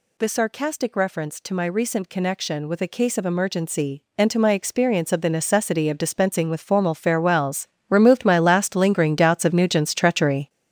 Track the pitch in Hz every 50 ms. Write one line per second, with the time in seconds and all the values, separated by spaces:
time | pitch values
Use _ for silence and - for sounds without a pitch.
0 | _ _ _ _ 220 220 - - 226 220 - - 277 311 311 - 262 226 _ 202
1 | 190 190 - 165 156 151 - - _ - 190 180 175 175 180 214 240 233 - 214
2 | 185 _ - 190 180 185 190 _ - - 160 147 147 151 170 - 190 175 - -
3 | 240 247 - - 185 180 175 180 185 190 - 180 165 - - 165 147 139 139 143
4 | _ _ _ - 208 220 - 226 220 214 208 190 - - - 247 247 254 226 175
5 | 165 - 185 170 165 170 160 160 - - 202 208 214 - 185 160 156 151 147 147
6 | 165 - - - 190 190 - 180 165 160 165 156 - - 196 202 196 170 160 -
7 | - 170 165 165 165 175 175 160 143 135 127 - - _ _ _ _ _ 190 208
8 | 220 240 262 247 - 208 180 170 165 175 175 196 196 - - 185 185 196 202 185
9 | 165 156 156 147 170 160 170 - - 165 170 175 180 180 - 160 151 - - -
10 | - 170 170 - 165 143 139 139 143 _ _ _ _ _